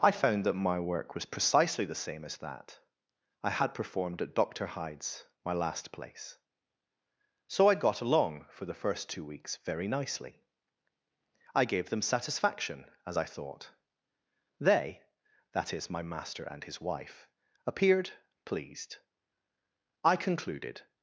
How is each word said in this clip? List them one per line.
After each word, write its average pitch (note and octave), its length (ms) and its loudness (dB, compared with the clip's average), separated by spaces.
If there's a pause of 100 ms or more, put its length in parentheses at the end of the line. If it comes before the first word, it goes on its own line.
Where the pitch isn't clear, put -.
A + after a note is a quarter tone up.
I G#3 60 10
found A2 360 4
that F#2+ 240 4
my F2+ 100 2
work F2 340 -2
was - 120 -4
precisely - 600 2
the D#2 160 -6
same D#2 240 -8
as D2 120 -10
that - 420 -10 (640)
I G2+ 80 0
had B2+ 240 0
performed F2+ 440 -2
at - 140 -2
Doctor - 340 2
Hyde's, D#2+ 580 -8 (200)
my F2+ 80 0
last E2+ 380 -2
place, - 480 -14 (1040)
so - 220 6
I G3+ 80 8
got C3 260 2
along A#2 480 2
for - 160 -10
the E2+ 80 -6
first - 380 -2
two F2 120 -8
weeks D2 340 -10
very F2 300 -2
nicely. B2 540 -4 (1120)
I C3+ 120 6
gave F#2+ 260 0
them A2 100 0
satisfaction, A#2+ 840 -2 (200)
as F2 140 0
I D#2+ 80 2
thought; - 460 -12 (840)
they, C#3+ 440 2 (500)
that F2+ 220 -2
is E2 180 -6
my E2+ 120 -4
master E2 420 -8
and D2 180 -10
his - 160 -12
wife, D#2+ 480 -8 (400)
appeared F#3+ 440 2 (340)
pleased. - 520 -8 (1080)
I E3+ 100 8
concluded F2+ 680 -4 (200)